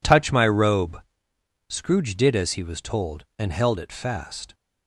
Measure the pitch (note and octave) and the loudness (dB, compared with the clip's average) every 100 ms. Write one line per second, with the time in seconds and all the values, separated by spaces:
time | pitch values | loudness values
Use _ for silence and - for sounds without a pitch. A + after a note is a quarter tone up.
0 | - D3+ - C3 A2+ G#2 G#2+ G2+ F2 E2 | 6 4 6 2 4 4 4 2 -2 -8
1 | _ _ _ _ _ _ _ - - F#3+ | _ _ _ _ _ _ _ -10 0 0
2 | C3 F#2 C3+ A2+ F2+ - E2+ E2 - A2 | 0 2 2 2 -2 -6 -8 -10 -6 -4
3 | F2 D2+ - - G#2 D#2+ A#2+ F#2+ - - | -4 -10 -16 -6 -6 0 -2 -2 -8 -10
4 | B2+ G#2 - - - _ _ _ | -8 -8 -10 -14 -16 _ _ _